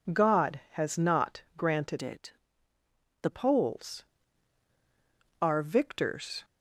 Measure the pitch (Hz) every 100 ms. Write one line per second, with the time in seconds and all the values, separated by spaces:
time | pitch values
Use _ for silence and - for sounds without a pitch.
0 | - 170 214 202 143 139 - - 156 -
1 | 165 160 - - _ - 165 156 147 147
2 | 127 113 - _ _ _ _ _ _ _
3 | _ _ 160 - 254 277 135 - - -
4 | _ _ _ _ _ _ _ _ _ _
5 | _ _ _ _ 165 151 151 220 285 -
6 | 127 - - - - _